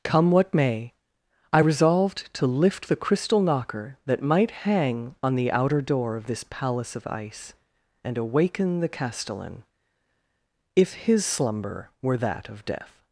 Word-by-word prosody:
Come 165 +2 +4
what 190 +2 +5
may, 120 -7 +1 0.6
I 155 - +7
resolved 160 +5 +3
to 140 - -1
lift 170 +10 +2
the - - +2
crystal 205 +1 +1
knocker 130 - -2
that 125 -1 0
might 180 +11 +3
hang 140 - -1
on 130 -1 +1
the 125 0 0
outer 140 +4 +2
door 125 -5 -2
of 110 -1 -10
this 115 -2 -5
palace 125 -3 -4
of 120 - -8
ice 110 0 -10 0.5
and 125 -1 -6
awaken 175 - 0
the 165 -2 -1
castellan, 125 -4 -7 1.1
if 185 -1 +5
his 225 -4 +2
slumber 105 -7 -3
were 130 -1 0
that 120 -1 -4
of 105 -1 -16
death. - - -8
135 Hz, 150 wpm, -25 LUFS, 120-175 Hz, 1.1 s, I